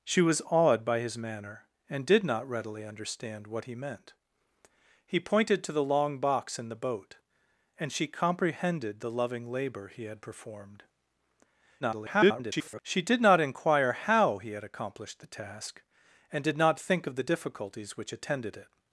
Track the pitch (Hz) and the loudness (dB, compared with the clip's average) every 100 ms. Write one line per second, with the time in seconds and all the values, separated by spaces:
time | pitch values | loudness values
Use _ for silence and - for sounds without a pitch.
0 | - - 165 151 - 165 165 113 117 117 | 2 4 4 2 2 4 6 4 2 -2
1 | 120 113 113 110 104 107 _ _ _ 143 | -2 -6 -8 -8 -12 -16 _ _ _ -8
2 | 131 208 180 113 131 117 110 107 107 107 | 4 4 4 -2 -2 -6 -6 -10 -12 -10
3 | 107 - 117 107 104 113 117 120 139 110 | -10 -8 -10 -10 -8 -8 -8 -10 -8 -10
4 | - _ _ _ _ _ _ _ _ _ | -16 _ _ _ _ _ _ _ _ _
5 | _ 175 - 208 220 190 - 151 139 143 | _ -2 2 2 4 0 0 0 2 2
6 | 147 139 143 131 - - 113 113 131 107 | 2 0 0 0 -2 -10 -10 -6 -4 -6
7 | - - _ _ _ _ _ - 151 - | -8 -20 _ _ _ _ _ -8 -6 -4
8 | 151 - 175 180 180 143 180 170 107 104 | -4 0 0 2 -2 0 -4 -2 -6 -6
9 | 123 117 120 120 120 127 135 104 98 - | -6 -2 -2 -4 -6 -6 -6 -8 -12 -12
10 | 107 107 - 110 120 104 101 101 _ _ | -12 -10 -14 -14 -14 -14 -16 -20 _ _
11 | _ _ _ _ _ _ _ _ 117 110 | _ _ _ _ _ _ _ _ -4 -4
12 | 107 151 180 - 113 151 - - - 190 | 0 6 6 6 -4 -4 -6 -14 -4 -2
13 | 175 240 220 175 143 - 160 147 127 117 | 2 6 8 8 6 0 4 4 4 0
14 | - 226 180 101 110 104 104 - 107 - | 2 6 6 2 -6 -10 -10 -8 -10 -8
15 | 104 - - - 101 104 - - _ _ | -14 -14 -16 -12 -12 -12 -14 -16 _ _
16 | _ _ _ 151 147 147 160 156 - 185 | _ _ _ -4 -2 4 4 4 0 0
17 | 147 127 123 170 - - 101 117 101 - | 0 -4 -2 -2 -2 -8 -10 -8 -12 -10
18 | 107 113 - 139 107 101 98 _ _ | -10 -10 -4 -4 -4 -12 -20 _ _